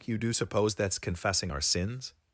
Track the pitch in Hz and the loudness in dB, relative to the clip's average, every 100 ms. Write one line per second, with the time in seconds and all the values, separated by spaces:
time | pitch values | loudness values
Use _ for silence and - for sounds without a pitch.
0 | - 110 117 113 110 107 107 107 101 - | -2 0 0 0 0 4 2 2 0 0
1 | - 90 101 95 95 71 - 87 87 127 | -4 0 0 0 -2 -2 0 0 0 -4
2 | - _ _ | -12 _ _